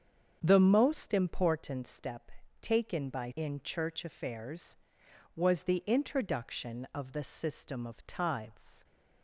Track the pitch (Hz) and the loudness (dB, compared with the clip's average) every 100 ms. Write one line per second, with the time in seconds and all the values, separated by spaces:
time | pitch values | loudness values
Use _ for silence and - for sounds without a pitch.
0 | _ _ _ _ 156 196 190 208 262 311 | _ _ _ _ 6 8 10 8 6 2
1 | - 196 180 - 180 160 - 131 123 - | -2 0 2 2 2 0 -4 -6 -6 -8
2 | 131 120 - - - - - 226 226 160 | -8 -8 -12 -16 -16 -14 0 0 0 -4
3 | 139 135 123 143 156 143 - - 160 - | -2 -4 -6 -4 -4 -4 -6 -4 -4 -4
4 | 160 - 139 113 117 170 - - _ _ | -10 -8 -6 -6 -8 -10 -12 -18 _ _
5 | - - - - 180 180 - 180 - 254 | -20 -20 -18 0 2 2 2 0 2 0
6 | 285 269 202 131 - - 123 117 131 147 | 2 -2 0 -2 -2 -8 -6 -8 -6 -8
7 | 131 143 139 - 160 - - 127 117 113 | -6 -6 -6 -4 -4 -4 -8 -6 -6 -10
8 | - - 175 123 110 - - - - _ | -12 -4 -2 -2 -6 -16 -20 -20 -20 _
9 | _ _ | _ _